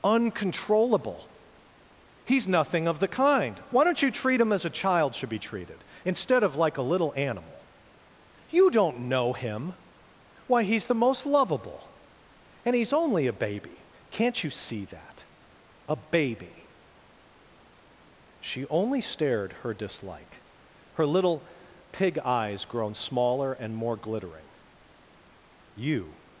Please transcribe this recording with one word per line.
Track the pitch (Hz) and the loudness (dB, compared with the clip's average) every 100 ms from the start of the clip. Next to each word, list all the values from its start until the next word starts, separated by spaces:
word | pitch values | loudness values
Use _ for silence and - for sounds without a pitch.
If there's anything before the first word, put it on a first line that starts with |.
"Uncontrollable! | 196 233 233 - 196 - - 214 240 202 117 82 - - - - - - - - - - | 2 2 0 -2 -4 -4 2 2 4 2 0 -10 -16 -20 -20 -20 -20 -20 -20 -20 -20 -20
He's | - 262 185 | 0 0 4
nothing | 180 147 170 170 | 2 2 2 0
of | 156 | 0
the | 170 | -2
kind! | - 277 277 127 98 - | 2 4 4 0 -6 0
Why | 247 | 4
don't | 330 330 | 4 4
you | 269 | 0
treat | - 254 254 | 2 0 4
him | 226 | 4
as | 202 | 2
a | 165 | 0
child | - 190 175 143 | -2 2 2 2
should | 120 123 | -2 -6
be | 110 | -6
treated, | - 98 85 82 - - | -6 -10 -10 -16 -20 -6
instead | 180 175 - 254 | -4 -4 2 2
of | 202 | 4
like | 139 160 147 | 2 0 0
a | |
little | 127 185 160 | 0 2 0
animal? | 135 139 101 80 - - - - - - - - - - | 0 -2 -4 -10 -20 -20 -20 -20 -20 -20 -20 -20 -20 0
You | 339 370 | 6 6
don't | 233 175 123 123 | 6 2 -2 -2
know | 131 123 | 0 0
him! | 123 120 107 160 175 - - - - - - - | -2 -6 -6 -8 -12 -20 -20 -20 -20 -20 -20 0
Why, | 240 | 2
he's | 202 220 - | 4 0 0
the | |
most | 233 240 262 | 2 2 2
lovable! | 285 285 233 135 92 73 - - - - - - - - | 2 2 2 0 -4 -14 -18 -20 -20 -20 -20 -20 -20 -6
And | 240 | 0
he's | 247 226 | 2 2
only | 294 330 190 127 | 2 2 2 0
a | |
baby! | 104 107 101 - - - - - | 0 -4 -4 -10 -20 -20 -20 -14
Can't | - 233 - | 0 0 0
you | 151 | -6
see | - - 110 | -6 -6 -6
that? | 98 85 - - - - - - - - - | -8 -14 -18 -20 -20 -20 -20 -20 -20 -20 -6
A | |
baby!" | 151 - 170 139 107 90 - - - - - - - - - - - - - - - - - - - | -6 0 0 0 -4 -12 -20 -20 -20 -20 -20 -20 -20 -20 -20 -20 -20 -20 -20 -20 -20 -20 -20 -20 -14
She | - 127 139 | -10 -8 -2
only | 156 220 269 | 0 0 -2
stared | - - 147 113 95 | -4 -2 0 0 -2
her | - 120 | -6 -8
dislike, | 104 101 - 98 82 - - - - - - - | -6 -8 -8 -10 -14 -16 -20 -20 -20 -20 -20 -12
her | - | -2
little | 147 175 185 156 - - - - - | 2 4 2 0 -6 -20 -20 -20 -18
pig | - 185 156 | -2 0 0
eyes | 131 123 107 98 | 0 0 0 -4
grown | - 120 107 | -6 -4 -4
smaller | 107 - 123 123 127 135 | -4 -4 0 2 2 -2
and | 127 113 | -4 -6
more | 110 117 113 | -4 -4 -4
glittering. | 110 110 90 80 - - - - - - - - - - - - - | -4 -6 -6 -14 -20 -20 -20 -20 -20 -20 -20 -20 -20 -20 -20 -20 -20
"You | 107 135 135 80 - - - | -6 -2 -2 -4 -16 -20 -20